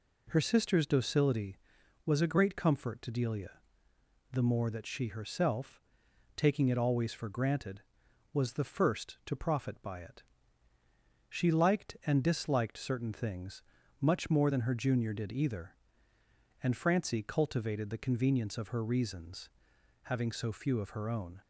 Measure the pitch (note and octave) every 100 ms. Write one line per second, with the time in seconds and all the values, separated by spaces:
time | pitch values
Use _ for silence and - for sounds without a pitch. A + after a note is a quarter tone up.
0 | _ _ - D#3+ - A#3 - F3 D3 C#3
1 | - D3 C#3+ A2+ G2 - _ _ _ _
2 | - D3 E3 G3 G3 - E3 C#3+ A#2+ G#2
3 | - A#2 A#2 A2 F2+ - _ _ _ _
4 | _ _ _ B2+ A#2+ A#2 A#2 A2 - -
5 | A#2 G#2 G#2 - E3+ A2+ - - _ _
6 | _ _ _ - D3+ C#3+ C3 B2 A#2+ A#2+
7 | A2+ - A2+ G2 C3+ C#3+ G2+ G2+ _ _
8 | _ _ _ D3 B2+ - C#3 - F3 G#2+
9 | - - - C3+ - D3 - - G#2 F2+
10 | E2+ - _ _ _ _ _ _ _ _
11 | _ _ _ - F3 D#3+ E3+ G#3 - -
12 | - C#3+ C#3 E3+ - C3+ A2+ - - B2+
13 | A2+ G#2 A2+ F2+ F#2 - _ _ _ _
14 | C#3 F3 - D3+ D3 C#3 A#2 A#2+ C3+ B2+
15 | A2 G#2+ G2+ A#2+ D3 G2 E2 _ _ _
16 | _ _ _ _ _ _ C3 B2 E3+ F3+
17 | - A2+ - - D3+ B2 A2 G#2 G#2 A2
18 | - A#2+ C3+ C3 G#2+ - G#2+ A#2+ A2 B2
19 | A2+ F#2 E2+ F2 - _ _ _ _ _
20 | - A#2+ A#2 - A#2 - C#3+ A#2+ G2 A2
21 | G#2+ A#2 F2 F#2+